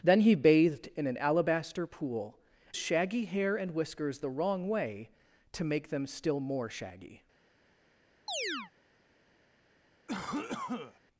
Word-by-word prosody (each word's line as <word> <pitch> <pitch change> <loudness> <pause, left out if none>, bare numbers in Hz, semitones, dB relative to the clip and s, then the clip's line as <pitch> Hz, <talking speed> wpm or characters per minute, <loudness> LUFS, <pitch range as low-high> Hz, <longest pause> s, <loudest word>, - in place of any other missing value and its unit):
Then 185 +5 +8
he 220 0 +9
bathed 155 -3 +6
in 150 -3 -2
an 125 - -2
alabaster 165 +3 +1
pool 140 -7 -7 0.4
shaggy 190 +8 +1
hair 195 +1 0
and 185 -5 -5
whiskers 155 -3 -3
the 145 -1 -4
wrong 180 +7 -1
way 110 - -3 0.4
to 180 - -4
make 150 0 -2
them 145 -3 -3
still 145 +1 -2
more 135 -3 -3
shaggy. 95 -4 -12
160 Hz, 105 wpm, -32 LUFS, 140-180 Hz, 0.4 s, he